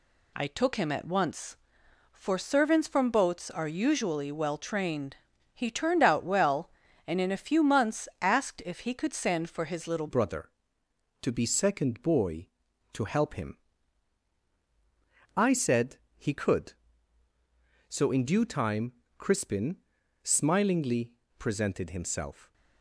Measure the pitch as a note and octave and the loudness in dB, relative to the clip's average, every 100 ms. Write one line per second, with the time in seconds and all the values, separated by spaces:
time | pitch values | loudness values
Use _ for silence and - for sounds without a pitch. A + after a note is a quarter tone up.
0 | _ _ _ - C#3+ - B3+ - D#3 C#3+ | _ _ _ -6 -6 0 0 0 -2 -2
1 | - F#3+ E3 - - - _ _ _ _ | -2 0 0 -2 -14 -18 _ _ _ _
2 | _ _ - F#3 - C#4+ D4+ D#4+ C#4+ C#4 | _ _ -4 -4 2 2 4 4 4 0
3 | B3+ A3+ F3+ F3 - - D#3 E3 B3+ D4+ | 2 4 2 0 -8 -6 -6 0 0 2
4 | G#3+ D3+ C#3+ D3+ D3+ D3+ - G#3 F#3 D3+ | 0 -2 -4 -4 -4 -4 -4 -4 -2 -4
5 | C#3 - _ _ _ - A3+ - D#4+ F4 | -8 -12 _ _ _ -8 -6 -2 0 6
6 | A#3 D3+ D#3 G3 D#3 C#3 F3 _ _ _ | 6 6 2 2 4 2 -4 _ _ _
7 | - F3 F#3 G3 - D#4 D4 C#4 A3 - | -4 -2 -2 -4 0 2 4 4 2 -4
8 | - _ F#3 B3 - - F3+ F3 A#3+ B3 | -14 _ 2 2 0 -10 -10 -8 -8 -4
9 | D#4 - G#3+ E3+ E3 - D#3+ F3 - E3 | -4 -2 0 0 -2 -6 -6 -6 -4 -4
10 | D3+ C3 G2+ D#2 - _ _ _ _ _ | 0 0 0 -4 -10 _ _ _ _ _
11 | _ _ - A#2+ A#2 - G3 G3+ C3+ A2+ | _ _ -6 -2 0 2 0 0 -2 -2
12 | E3 D#3 F#2 D#2+ G2 _ _ _ _ - | 0 2 0 -4 -14 _ _ _ _ -8
13 | G#2+ C#3+ D3+ - C#2+ - _ _ _ _ | -4 0 -2 -4 -12 -14 _ _ _ _
14 | _ _ _ _ _ _ _ _ _ _ | _ _ _ _ _ _ _ _ _ _
15 | _ _ _ - A#3+ B3+ - A#2+ B2 - | _ _ _ 2 4 4 4 2 2 -8
16 | _ _ - C#3+ - G2 - _ _ _ | _ _ -6 -2 0 0 -2 _ _ _
17 | _ _ _ _ _ _ _ _ _ - | _ _ _ _ _ _ _ _ _ -2
18 | C#3+ C3 B2 G3+ A#3 D3+ A2 G#2+ A#2+ _ | 2 2 2 0 0 -2 -2 -2 -4 _
19 | _ _ - G3 - G2+ A#2+ F#3+ _ _ | _ _ -2 -2 0 -2 -2 -6 _ _
20 | _ _ - - C#3+ F#3 G3+ F3 C3+ A#2+ | _ _ -2 2 2 2 2 0 0 -2
21 | A#2 _ _ _ B2 G2+ G#2 F#2+ F2 F#2 | -4 _ _ _ -4 0 -2 -2 -6 -6
22 | E2+ - D2+ - - _ _ _ | -6 -6 -8 -12 -20 _ _ _